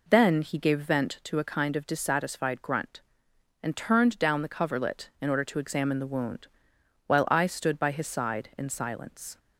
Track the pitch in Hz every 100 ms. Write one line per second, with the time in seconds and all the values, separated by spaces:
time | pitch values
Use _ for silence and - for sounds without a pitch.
0 | _ 214 214 156 156 151 151 147 147 147
1 | 139 - - 151 151 - 147 147 143 160
2 | - 139 139 - 131 127 - 123 - -
3 | _ _ _ _ _ _ 160 - - 226
4 | 240 - 156 147 151 - 160 127 123 -
5 | - _ 139 135 143 151 139 143 139 135
6 | 135 135 120 101 - _ _ _ _ _
7 | - 143 - 160 180 - 165 151 147 143
8 | 156 - 120 110 - - 135 - 120 113
9 | - - - - _